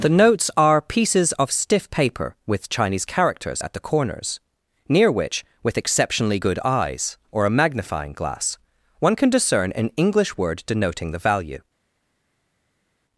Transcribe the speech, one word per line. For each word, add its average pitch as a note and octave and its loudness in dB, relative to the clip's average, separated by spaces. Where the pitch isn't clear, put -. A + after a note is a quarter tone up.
The D#3 2
notes G3+ 4
are D#3 4
pieces F#3+ 0
of - -2
stiff - -2
paper A#2 -2
with - -2
Chinese G2 -2
characters A#2+ -2
at - -8
the - -8
corners, - -4
near G3 4
which, G2 -2
with A2+ -2
exceptionally A2 0
good F#2+ 0
eyes G2 -2
or G#2+ 0
a G#2 2
magnifying A2 -2
glass, - -6
one F#3 2
can C4 2
discern G#2 2
an A2+ -2
English G3 2
word E2+ -4
denoting F2+ -2
the E2+ -8
value. F2+ -2